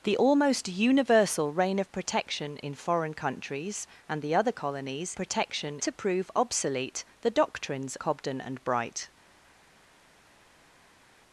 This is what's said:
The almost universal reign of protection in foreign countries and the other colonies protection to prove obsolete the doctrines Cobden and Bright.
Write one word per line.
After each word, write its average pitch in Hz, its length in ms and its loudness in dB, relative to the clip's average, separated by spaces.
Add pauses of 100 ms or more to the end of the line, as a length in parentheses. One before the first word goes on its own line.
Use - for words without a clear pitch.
The - 140 2
almost 277 500 4
universal 214 840 4
reign 185 240 2
of 196 140 -2
protection - 640 -4
in 143 160 -8
foreign 160 400 0
countries 147 720 -6 (240)
and 156 140 -4
the 147 100 0
other 220 180 4
colonies 139 640 -6
protection 156 680 -4
to 302 100 -2
prove 185 420 -2
obsolete 139 720 -2 (180)
the 233 80 2
doctrines 143 680 -2
Cobden 143 420 -2
and 131 240 -8
Bright. 120 460 -2 (2250)